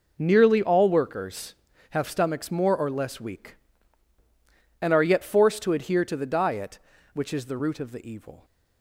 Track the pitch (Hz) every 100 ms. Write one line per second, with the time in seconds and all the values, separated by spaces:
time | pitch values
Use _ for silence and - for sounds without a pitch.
0 | _ - 160 208 226 220 185 175 202 170
1 | 131 107 95 - - _ _ _ _ 156
2 | - - 165 156 - 175 190 180 147 135
3 | 135 - 113 95 - _ _ _ _ _
4 | _ _ _ _ _ _ _ _ 175 160
5 | 160 180 - 208 214 214 190 160 139 180
6 | 170 151 135 160 180 110 98 - _ _
7 | _ - 139 151 123 127 151 156 127 123
8 | 113 107 - - _ _ _ _